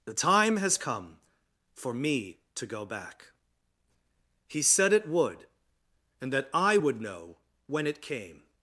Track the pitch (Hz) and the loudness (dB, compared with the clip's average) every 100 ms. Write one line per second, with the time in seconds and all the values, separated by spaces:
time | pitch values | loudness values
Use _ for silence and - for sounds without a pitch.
0 | - - 156 202 220 214 190 - 143 110 | -8 -2 4 4 4 2 0 0 -2 -6
1 | 87 80 _ _ _ _ _ - 131 120 | -8 -20 _ _ _ _ _ -10 -6 -2
2 | 151 139 95 - _ - 113 110 104 107 | 0 -2 -4 -16 _ -12 -8 -8 -8 -10
3 | 87 - - _ _ _ _ _ _ _ | -10 -18 -20 _ _ _ _ _ _ _
4 | _ _ _ _ _ 151 147 - 190 208 | _ _ _ _ _ -2 2 4 6 4
5 | 165 165 127 85 - _ _ _ _ _ | 2 0 0 -2 -20 _ _ _ _ _
6 | _ _ 131 139 135 165 196 208 151 117 | _ _ -4 -4 -2 0 4 4 2 -2
7 | 110 90 85 85 _ _ - 147 147 147 | -8 -12 -16 -20 _ _ -6 -4 -2 -6
8 | - 131 92 76 _ _ | -8 -10 -10 -20 _ _